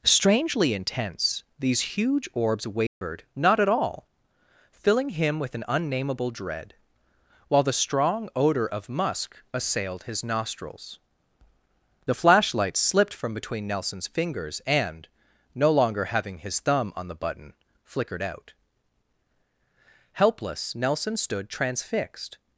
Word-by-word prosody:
Strangely 205 - +6
intense, 95 -2 -1 0.2
these 130 -3 +1
huge 260 +7 +1
orbs 110 -2 0
wavered 115 +1 -4
not 185 +10 +5
at 205 - +5
all, 220 +4 0 0.6
filling 245 +7 +2
him 155 - 0
with 130 -4 -6
an 115 - -6
unnameable 135 -4 -2
dread, 115 - -9 0.7
while 140 -1 +5
the 135 - +1
strong 185 - +1
odor 130 -3 +2
of 105 -1 -8
musk - - -2 0.2
assailed 90 -2 -2
his 115 -1 -4
nostrils. 110 -1 -6 1.1
The - - +1
flashlight 170 - +5
slipped 205 +1 +4
from 120 -2 -6
between 110 -1 -6
Nelson's 95 -2 -3
fingers 165 -1 -4
and, 120 - 0 0.4
no 145 +4 +4
longer 115 -10 +3
having 100 -4 -3
his 95 +3 -2
thumb 140 -8 +1
on 90 0 -8
the 85 - -9
button, 75 -2 -7 0.3
flickered - - -5
out. - - -8 1.6
Helpless, - - +1
Nelson 150 - -1
stood 100 - -1
transfixed 125 -3 -4
130 Hz, 120 wpm, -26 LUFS, 110-160 Hz, 1.6 s, Strangely